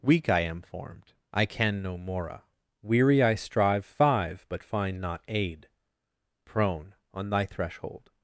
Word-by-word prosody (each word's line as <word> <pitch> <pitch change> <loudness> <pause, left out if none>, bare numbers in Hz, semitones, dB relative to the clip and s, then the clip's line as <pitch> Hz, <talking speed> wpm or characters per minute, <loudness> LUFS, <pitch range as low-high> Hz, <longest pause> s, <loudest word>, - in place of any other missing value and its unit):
Weak 155 +5 +4
I 90 - +5
am 85 +1 -4
formed, - - -14 0.2
I 105 - +4
can 105 0 0
no 90 -2 -6
mora, 90 -2 -7 0.4
Weary 130 +5 +5
I 115 -2 +6
strive 100 -1 +1
five 100 - +2
but - - -8
find 95 -3 -4
not 85 -2 -6
aid, 95 -8 -4 0.8
Prone 100 -3 -2 0.2
"on 95 +1 -7
thy 100 0 +2
threshold! 95 -4 -8
100 Hz, 145 wpm, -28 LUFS, 90-110 Hz, 0.8 s, I